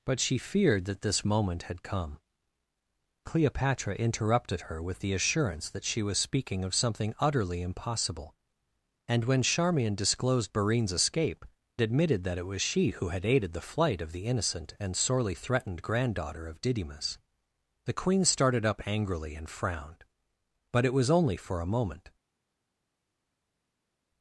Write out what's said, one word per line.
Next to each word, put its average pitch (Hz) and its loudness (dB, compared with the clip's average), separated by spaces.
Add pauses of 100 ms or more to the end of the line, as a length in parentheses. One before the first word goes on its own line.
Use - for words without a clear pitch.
But 131 0
she - 0
feared 120 2
that 98 -4
this - 0
moment 101 2
had - -8
come. 80 -6 (1040)
Cleopatra 135 0
interrupted 113 2
her 82 -8
with 90 -6
the 98 0
assurance 95 0
that - -8
she - -2
was 101 0
speaking - -2
of 92 -4
something 110 0
utterly 104 2
impossible; 90 -4 (760)
and 117 2
when 131 4
Charmian 143 2
disclosed 117 0
Barine's 107 2
escape, 117 -2 (360)
admitted 117 2
that 90 -2
it 90 -4
was 95 -6
she 175 2
who 90 -4
had 90 -4
aided 107 2
the - -6
flight 147 -2
of 80 -6
the 90 -8
innocent 104 -2
and 95 -2
sorely 123 0
threatened 113 -2
granddaughter 87 -2
of 80 -14
Didymus, 90 -4 (640)
the 123 -4
Queen 190 2
started 123 4
up - 0
angrily 92 -2
and 80 -10
frowned, 80 -6 (680)
but 120 4
it 127 2
was 127 2
only 156 4
for 90 -6
a 85 -2
moment. 101 -2 (2000)